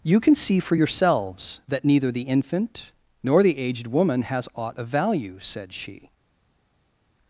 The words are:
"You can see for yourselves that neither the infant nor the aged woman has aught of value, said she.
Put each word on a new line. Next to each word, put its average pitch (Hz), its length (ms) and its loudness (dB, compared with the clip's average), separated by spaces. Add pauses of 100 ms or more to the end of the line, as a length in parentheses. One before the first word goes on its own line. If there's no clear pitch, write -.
"You 185 160 4
can 302 140 6
see 196 260 2
for - 160 0
yourselves 143 920 0
that 131 160 -6
neither 143 260 4
the 123 120 -6
infant 139 720 -2 (300)
nor 156 220 4
the 160 140 2
aged 123 280 -6
woman 127 380 0
has 127 320 -6
aught 117 220 -8
of 117 100 -10
value, 143 540 -2
said 95 320 -12
she. - 360 -16 (1200)